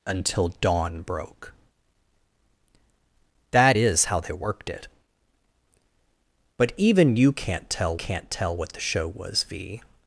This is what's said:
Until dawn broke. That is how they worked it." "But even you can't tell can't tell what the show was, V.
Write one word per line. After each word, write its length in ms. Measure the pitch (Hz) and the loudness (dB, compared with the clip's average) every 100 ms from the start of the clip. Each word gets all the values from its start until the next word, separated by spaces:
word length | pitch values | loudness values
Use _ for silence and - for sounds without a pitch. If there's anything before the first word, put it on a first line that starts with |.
Until 440 | - 95 87 - 87 - | -6 -4 -2 0 -2 0
dawn 400 | 98 87 82 82 | 0 0 -2 -6
broke. 520 | - 82 76 - - _ _ _ _ _ _ _ _ _ _ _ _ _ _ _ _ _ _ _ _ | -8 -8 -8 -16 -20 _ _ _ _ _ _ _ _ _ _ _ _ _ _ _ _ _ _ _ _
That 260 | 123 131 | 6 6
is 300 | 107 117 - | 6 2 2
how 160 | - 90 | 0 -2
they 120 | - | -4
worked 360 | 92 107 - - | -6 -6 -6 -10
it." 180 | - - _ _ _ _ _ _ _ _ _ _ _ _ _ _ _ _ - | -12 -14 _ _ _ _ _ _ _ _ _ _ _ _ _ _ _ _ -2
"But 160 | 123 - | -2 2
even 400 | 208 196 151 113 | 4 6 6 6
you 160 | 135 | 4
can't 360 | 139 - 87 - | 4 -6 -6 -6
tell 280 | - 87 | -4 -2
can't 340 | 85 - 87 - | -2 -6 -8 -8
tell 280 | - 92 87 | -6 -4 -4
what 180 | 80 | -6
the 60 | - | -8
show 280 | - 95 82 | -4 -4 -4
was, 360 | - 92 101 | -8 -6 -4
V. 380 | - 85 90 98 - _ | -4 -10 -12 -14 -16 _